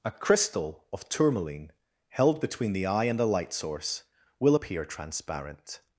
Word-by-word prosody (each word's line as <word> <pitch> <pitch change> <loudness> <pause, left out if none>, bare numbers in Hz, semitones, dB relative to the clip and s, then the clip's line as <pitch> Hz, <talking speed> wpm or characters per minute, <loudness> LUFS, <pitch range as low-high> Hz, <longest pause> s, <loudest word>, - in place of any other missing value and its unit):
A - - -2
crystal 75 0 +2
of - - -10
tourmaline 80 - 0 0.3
held 150 +4 +3
between 120 -7 -2
the 95 -1 -2
eye 105 +3 +1
and 120 0 0
the 120 - +4
light 110 - 0
source 75 -1 -4 0.4
will 145 +3 +7
appear 150 - +1
transparent. 75 -1 -8
100 Hz, 150 wpm, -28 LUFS, 75-130 Hz, 0.4 s, will